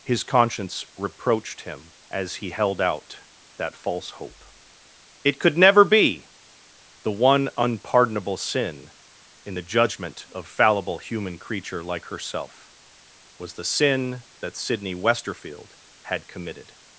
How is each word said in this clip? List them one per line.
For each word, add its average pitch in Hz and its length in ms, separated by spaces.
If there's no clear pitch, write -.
His 120 200
conscience 117 600
reproached 104 640
him 78 320
as 95 260
he 98 140
held 98 320
out 85 400
that 82 180
false 90 360
hope. - 320
It 139 160
could 156 180
never 196 280
be! 160 420
The 110 80
one 131 460
unpardonable 110 800
sin, 80 540
in 98 100
the 90 80
judgment 95 720
of 90 140
fallible 101 520
human 95 400
creature 92 460
like 87 220
herself, - 640
was 90 160
the - 100
sin 131 600
that 90 160
Sydney 101 380
Westerfield 90 840
had - 260
committed. 82 460